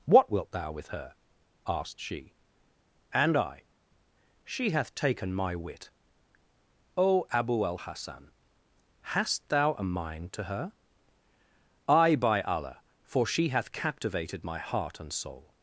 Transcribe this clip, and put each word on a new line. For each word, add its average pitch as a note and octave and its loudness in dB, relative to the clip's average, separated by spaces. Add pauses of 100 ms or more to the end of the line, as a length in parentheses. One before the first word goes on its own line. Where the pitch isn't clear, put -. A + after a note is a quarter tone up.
'What A3+ 8
wilt G2 0
thou D#2+ -4
with D#2 -10
her?' C#2 -10 (540)
asked E2 -4
she; C#2 -10 (800)
and D3+ 2
I, D2 -4 (800)
'She A#3+ -4
hath D3+ -2
taken A2+ 0
my F#2 -2
wit.' E2+ -10 (1080)
'O F#3 4
Abu A#2+ 2
al F2 -4
Hasan, C#2+ -12 (680)
hast - -2
thou D3 4
a - -4
mind E2+ -4
to G2+ -6
her?' G#2+ -6 (1120)
'Ay, E3 6
by A2+ 2
Allah! D2+ -4 (220)
for B2 0
she E3 0
hath B2 -2
captivated F#2 -4
my E2 -6
heart E2+ -4
and D#2 -12
soul.' C#2 -10 (100)